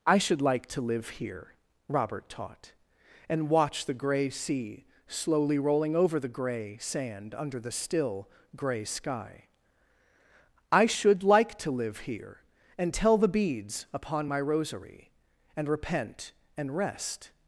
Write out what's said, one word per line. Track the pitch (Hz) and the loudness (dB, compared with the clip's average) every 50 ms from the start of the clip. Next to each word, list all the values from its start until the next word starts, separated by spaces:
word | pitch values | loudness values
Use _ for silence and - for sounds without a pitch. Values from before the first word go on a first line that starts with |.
| _ | _
"I | 170 185 | 6 6
should | 202 - - 185 143 | 6 6 2 2 2
like | 139 139 131 120 - - | 4 2 2 2 -2 -6
to | - 143 | -6 -4
live | 123 117 117 117 113 - - - | -2 0 -2 -2 -4 -8 -10 -8
here," | 120 98 92 82 - - - _ _ _ _ _ _ | -8 -8 -8 -10 -14 -16 -20 _ _ _ _ _ _
Robert | - 143 143 117 104 110 98 - | -2 0 0 0 0 -4 -10 -10
taught, | _ - - 104 92 113 _ - - _ _ _ _ _ _ _ - - - - - | _ -10 -10 -10 -10 -12 _ -20 -20 _ _ _ _ _ _ _ -20 -20 -20 -6 -4
"and | 165 160 156 147 | -2 -2 2 4
watch | 156 160 151 147 - - - | 4 4 4 4 0 -6 -4
the | - 135 | -4 -4
gray | 117 135 139 139 139 139 135 | -2 0 0 0 2 0 -2
sea | 127 - - - 143 131 117 107 - - _ _ _ _ _ | -4 -6 -4 -4 -4 -4 -4 -6 -10 -14 _ _ _ _ _
slowly | - - - - 170 160 151 147 147 151 143 | -12 -10 -6 0 2 2 2 4 4 2 2
rolling | 139 147 147 151 156 156 156 | 2 2 2 2 2 2 2
over | 165 185 175 160 151 | 2 2 4 2 -2
the | 127 | -4
gray | 131 117 - 127 127 120 117 107 101 104 113 | -4 -6 -4 -4 -4 -4 -4 -6 -10 -12 -10
sand | - - - 156 135 120 104 98 104 107 - | -10 -6 -4 -4 -4 -4 -8 -10 -10 -10 -8
under | - 151 147 127 123 | -8 -6 -6 -6 -6
the | 110 120 | -8 -6
still, | - - - - 180 165 147 120 98 98 101 _ - - _ _ - | -6 -6 -4 0 0 0 0 0 -4 -6 -10 _ -20 -20 _ _ -12
gray | 135 143 135 123 110 113 | -6 -4 -2 -2 -2 -4
sky. | - - - - 156 131 113 98 104 - - _ _ _ _ _ _ _ _ _ _ _ _ _ _ _ _ _ _ _ - _ _ _ _ _ _ | -6 -8 -6 -6 -6 -6 -6 -8 -12 -16 -20 _ _ _ _ _ _ _ _ _ _ _ _ _ _ _ _ _ _ _ -20 _ _ _ _ _ _
I | 156 185 220 | 6 6 6
should | 226 - - - 208 202 180 | 4 2 4 6 6 4 6
like | 190 196 208 214 233 226 - - | 6 6 8 8 6 2 -4 -8
to | - 160 | -6 -4
live | 131 123 117 110 104 - - - | -2 -2 -2 -4 -6 -8 -8 -8
here, | 117 95 95 98 98 - _ _ _ _ _ _ _ - | -8 -8 -10 -14 -18 -20 _ _ _ _ _ _ _ -4
and | 180 175 - | -2 -2 0
tell | - 196 220 226 208 | 4 6 6 6 6
the | 220 | 6
beads | 196 165 214 208 175 131 110 101 104 - - - _ - | 4 4 2 2 2 0 -4 -6 -8 -10 -10 -10 _ -10
upon | - - - 160 151 151 | -8 -6 -4 -4 -4 -2
my | 143 143 143 | -2 -2 0
rosary, | 139 143 151 160 156 147 - 95 - - - - - _ _ _ _ _ _ _ _ _ _ | 0 2 2 0 0 -2 -6 -10 -12 -14 -18 -20 -20 _ _ _ _ _ _ _ _ _ _
and | 156 151 | -4 0
repent | 143 151 151 - - 170 151 113 - - - - - _ _ _ _ _ | 0 -2 -2 0 -2 -2 -2 -2 -4 -8 -14 -16 -16 _ _ _ _ _
and | - 147 135 135 | -6 -6 -4 -2
rest." | 175 202 143 - - - - - - - - _ _ _ | -2 -2 -2 -4 -6 -8 -8 -8 -10 -14 -20 _ _ _